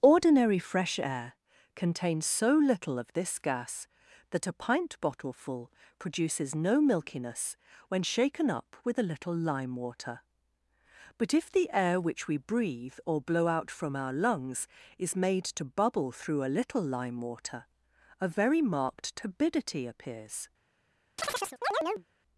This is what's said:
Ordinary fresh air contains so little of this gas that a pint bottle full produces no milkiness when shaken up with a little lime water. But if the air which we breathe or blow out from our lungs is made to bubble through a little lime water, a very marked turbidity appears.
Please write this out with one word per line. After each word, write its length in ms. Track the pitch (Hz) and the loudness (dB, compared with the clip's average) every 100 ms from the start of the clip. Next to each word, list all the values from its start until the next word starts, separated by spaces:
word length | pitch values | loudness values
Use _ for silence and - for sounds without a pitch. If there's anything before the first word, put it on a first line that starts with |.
Ordinary 540 | 262 339 339 277 233 185 | 10 10 8 8 6 2
fresh 400 | - 185 185 - | 0 -2 0 -2
air 360 | 143 131 120 _ _ _ _ | -4 -4 -8 _ _ _ _
contains 500 | - 175 170 175 160 | -2 -2 0 0 0
so 320 | - - 220 302 | -2 0 4 6
little 400 | 285 208 - 123 | 4 2 0 -4
of 160 | 117 | -4
this 240 | - 180 - | -4 -4 -4
gas 480 | 147 127 123 - - _ _ - _ | -2 -4 -6 -12 -14 _ _ -20 _
that 160 | 165 190 | -4 -4
a 60 | |
pint 460 | - - 277 349 - | -6 0 0 0 -4
bottle 320 | 151 - 139 | -4 -4 -10
full 400 | - - 127 120 _ - _ | -10 -8 -8 -10 _ -20 _
produces 560 | 180 175 160 - 139 | -8 -2 -2 -2 -4
no 260 | 151 170 262 | -2 2 4
milkiness 760 | 294 180 - 135 120 - - - _ - _ | 4 2 0 -8 -8 -6 -8 -10 _ -20 _
when 120 | 190 | -4
shaken 480 | 180 - 277 - 294 | -2 0 0 2 0
up 280 | 127 _ - 240 | 0 _ -6 -4
with 120 | 233 | -2
a 120 | 196 | -2
little 260 | 151 180 170 | -4 -4 -2
lime 400 | 165 135 127 123 | -2 -2 -4 -6
water. 460 | 123 117 - 117 _ _ _ _ _ _ _ - - _ | -8 -8 -12 -12 _ _ _ _ _ _ _ -20 -20 _
But 160 | 220 | 2
if 180 | 311 - | 2 2
the 180 | 381 359 | 0 2
air 260 | 202 180 185 | 2 2 2
which 280 | 170 - - | 0 -4 -4
we 100 | 147 | -4
breathe 600 | - 233 214 120 127 - | -2 -2 0 -4 -10 -10
or 160 | - 156 | -4 -2
blow 260 | 131 170 170 | 0 2 2
out 240 | 165 - | 0 -4
from 240 | - 156 | -6 -6
our 200 | 139 131 | -4 -4
lungs 520 | 135 220 185 131 123 - - - - | 0 0 0 -4 -8 -10 -14 -20 -8
is 220 | 180 185 | -4 0
made 240 | 185 190 | 0 0
to 220 | - - 139 | -2 -8 -6
bubble 460 | - 220 214 135 | 0 0 0 -4
through 340 | - - 151 131 | -6 -4 -2 0
a 80 | |
little 280 | 156 247 254 | 0 0 -2
lime 380 | 151 127 123 120 | -2 -4 -4 -6
water, 460 | 120 117 - 117 - _ _ _ _ - | -8 -10 -12 -14 -16 _ _ _ _ -4
a 60 | 185 | -4
very 340 | 185 220 330 | 2 2 4
marked 520 | 262 151 131 - - - | 2 2 0 -4 -12 -8
turbidity 680 | 208 - 311 311 - 156 123 | -10 -2 0 0 -4 -6 -8
appears. 600 | - - 113 107 - - _ _ _ _ _ _ - - 494 392 - - 440 320 415 - _ _ | -10 -12 -12 -12 -12 -14 _ _ _ _ _ _ -8 -6 -6 -8 -4 -2 0 -2 -4 -10 _ _